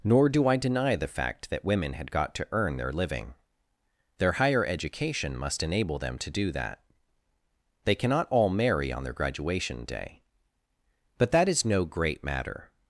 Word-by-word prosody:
Nor 130 +7 +7
do 145 -1 +4
I 130 0 +5
deny 130 0 +2
the - - -4
fact 60 -2 -5
that - - -5
women 95 -8 0
had 65 - -10
got - - -1
to - - -4
earn 70 - 0
their 65 +1 -4
living. 90 +1 -4 0.8
Their 90 -1 +3
higher 135 0 +4
education 140 - -3
must 70 +4 -2
enable 80 -3 -1
them 65 -2 -6
to - - -5
do 100 -3 -1
that. 65 -4 -6 1.0
They 100 - +4
cannot 135 +10 +1
all 115 -6 +5
marry 95 - +1
on 65 - -6
their 65 - -7
graduation 85 -9 -3
day. - - -9 1.0
But 125 -1 +3
that 170 +3 +6
is 175 -9 +4
no 100 -5 +2
great 80 -2 -2
matter. 70 -3 -6
95 Hz, 170 wpm, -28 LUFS, -, 1.0 s, Nor